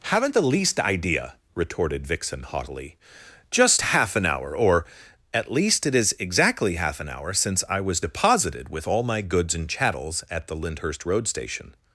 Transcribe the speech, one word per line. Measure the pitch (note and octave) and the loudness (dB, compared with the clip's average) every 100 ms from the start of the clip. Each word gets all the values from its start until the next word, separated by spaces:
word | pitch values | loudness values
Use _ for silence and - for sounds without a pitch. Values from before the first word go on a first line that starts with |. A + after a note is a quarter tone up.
"Haven't | - G#3 C#4 | 2 2 4
the | B3 | 4
least | C#3+ D3+ F#2 - | 4 2 2 0
idea," | G2 F#2+ F2 D2 B1 - _ | 0 0 0 -2 -4 -14 _
retorted | - E2 - E2 D2 C#2 | -4 -4 -2 -2 -2 -4
Vixen | E2 - C2+ | -6 -6 -8
haughtily. | B1+ D2 - C2 C#2 _ - - - - _ | -6 -8 -8 -12 -14 _ -20 -20 -20 -20 _
"Just | - B3 - | 4 6 4
half | - - A2+ A2 | 4 2 2 2
an | F2+ | 0
hour | C#2 C#2 D2+ | -2 -4 2
or, | G#2+ E2+ - - - _ _ | 6 6 2 -18 -20 _ _
at | A#2 - | -4 0
least | B2 G#3 - D3+ | 0 2 2 2
it | |
is | B2+ G#2+ - | 2 2 -2
exactly | F#2 F2+ F#3+ A#3+ G#2 | -2 2 2 2 -2
half | E2+ D#2 D2 | 0 -4 -4
an | C#2 | -10
hour | B1+ D2+ | -8 -4
since | G2+ G#2+ F#2 - | -2 0 -2 -2
I | G2 | -2
was | F#2+ F2 | 0 -2
deposited | - - G3+ A#3+ F2+ B1+ B1+ | -4 2 4 4 0 -4 -8
with | D#2 F2+ | -8 -2
all | G#2 | 0
my | B2 A2 | 0 -2
goods | F#2+ F2+ E2+ | 0 0 0
and | E2+ D#2 | -4 -4
chattels | - B2+ D2+ D2 E2 - | -2 -2 -2 -6 -8 -6
at | E2 - | -8 -6
the | D#2+ | -6
Lyndhurst | E2 D2+ D#2+ C#2+ F2 | -6 -4 -6 -4 -2
Road | G#2 A2+ | 0 0
Station." | - A#1 - - _ _ | -6 -8 -10 -12 _ _